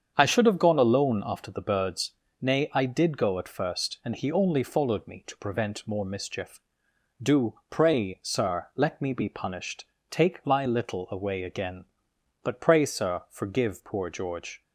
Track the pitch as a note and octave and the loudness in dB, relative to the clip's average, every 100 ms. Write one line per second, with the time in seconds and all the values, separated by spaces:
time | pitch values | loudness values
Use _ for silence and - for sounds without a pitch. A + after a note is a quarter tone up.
0 | _ - C#3 - A3+ F#3 E3+ D3+ A#2+ B2 | _ 2 4 6 4 6 4 6 6 6
1 | C#3 G#2+ A2+ F#2+ - G2 F2+ G2 F#2+ F#2 | 4 0 -4 -8 -8 -8 -2 0 -2 -4
2 | - _ _ _ C3 C3+ D3+ C#3 C3 B2 | -10 _ _ _ -2 0 0 -2 0 2
3 | E3+ C#3 A2 F#2 - - F#2 F2 - - | 0 2 0 0 -6 -6 -6 -4 -8 -8
4 | A#2+ A2 C3 E3 F#3+ D3 B2 D#3+ C3+ G2+ | -8 -4 -2 0 2 2 0 -2 0 -2
5 | - - - - G#2 G2 G#2 G#2 - G#2 | -4 -16 -16 -10 -6 -2 -2 -4 -6 -6
6 | G2 G2 - - F2+ - _ _ _ _ | -4 -6 -8 -8 -10 -14 _ _ _ _
7 | _ _ A#2 D3 A2+ - _ - D#3+ C#3+ | _ _ 2 2 2 -4 _ 2 4 4
8 | G2 F#2 - - G2+ F2 - - D3+ - | -2 -6 -6 -2 -2 -2 -6 -2 -2 0
9 | C#3 B2 G#2 - G2 F2+ - - - _ | -6 -4 -4 -4 -8 -6 -10 -12 -18 _
10 | _ - F3 - C#3 C3+ C3+ A#2+ A2 F#2 | _ 2 2 2 0 0 2 0 -2 -6
11 | F#2 F#2+ G2 F#2+ F2+ F#2 F#2 F#2 F#2 _ | -6 -4 -4 -4 -4 -4 -6 -8 -16 _
12 | _ _ _ _ - - - D#3+ C#3+ - | _ _ _ _ -6 0 4 4 4 0
13 | F#2+ F2+ - - G2+ A2+ A#2 F#2 - G2+ | -2 -2 -6 -8 -4 0 -2 -4 -8 -4
14 | F2 - F#2 E2+ - - _ | -4 -6 -6 -8 -10 -16 _